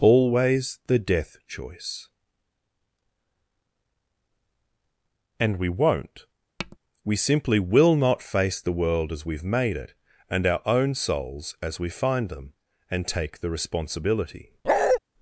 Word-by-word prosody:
Always 125 +2 +5
the 125 - +5
death 105 - -2
choice - - -9 3.3
And 105 -4 +2
we 90 0 -1
won't, 90 - 0 0.8
we 105 0 0
simply 125 -1 +3
will 125 - +6
not 130 -4 +2
face 95 -2 0
the 90 - -3
world 85 -1 -1
as 80 +1 -9
we've 80 +1 -6
made 115 0 0
it, - - -11 0.4
and 95 0 +1
our 85 - +1
own 135 +2 +2
souls 75 - -4
as 80 +1 -6
we 85 -1 -4
find 130 +1 -1
them, 70 -4 -14 0.3
and 90 -1 -3
take 80 -4 -4
the 85 - -4
responsibility. 85 +4 -3
95 Hz, 120 wpm, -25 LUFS, 85-125 Hz, 3.3 s, will